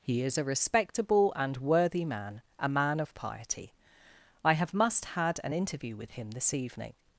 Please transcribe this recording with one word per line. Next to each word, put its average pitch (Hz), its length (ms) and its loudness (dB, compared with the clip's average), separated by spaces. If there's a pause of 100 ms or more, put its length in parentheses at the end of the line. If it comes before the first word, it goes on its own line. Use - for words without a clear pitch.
He 123 220 0
is 131 140 -2
a 156 60 0
respectable 202 920 2
and 135 220 -2
worthy 170 480 4
man 104 360 -6 (180)
a 139 80 0
man 143 320 2
of 151 140 -4
piety. 110 580 -8 (720)
I 160 100 6
have 165 200 0
must 220 320 0
had 165 380 -2
an 139 100 -4
interview 147 440 -4
with 107 160 -10
him 110 200 -8
this 123 220 -2
evening. 117 400 -6 (240)